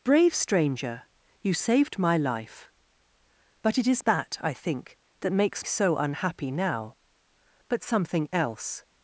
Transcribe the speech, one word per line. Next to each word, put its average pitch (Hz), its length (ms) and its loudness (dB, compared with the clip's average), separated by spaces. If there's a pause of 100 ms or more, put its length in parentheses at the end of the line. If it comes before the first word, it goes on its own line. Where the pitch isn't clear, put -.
Brave 320 300 6
stranger! 135 680 -2 (380)
you 190 120 0
saved 254 460 0
my 170 180 4
life; 120 540 -4 (920)
but 220 140 2
it 240 100 2
is 254 180 2
that, 160 360 0
I 156 120 -2
think, - 440 -6 (240)
that 190 120 -2
makes 196 340 0
so 185 360 0
unhappy 147 520 -4
now, 131 460 -4 (720)
but - 160 -4
something 175 480 0
else. 143 520 -4 (200)